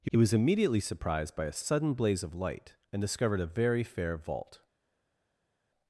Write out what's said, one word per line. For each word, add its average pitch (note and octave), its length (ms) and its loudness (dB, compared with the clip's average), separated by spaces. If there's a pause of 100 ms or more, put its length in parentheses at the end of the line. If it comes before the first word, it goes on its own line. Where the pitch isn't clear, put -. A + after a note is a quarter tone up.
He - 100 -4
he - 100 2
was A2+ 160 6
immediately C3+ 460 4
surprised D#2 560 -4
by D#2 120 -2
a D2+ 60 -6
sudden D3 400 -2
blaze G#2+ 300 0
of D#2+ 100 -10
light, E2+ 440 -8 (160)
and G2+ 80 -2
discovered G#2 400 0
a F2 60 0
very A#2+ 360 0
fair E2+ 340 -4
vault. C#2+ 440 -10 (1300)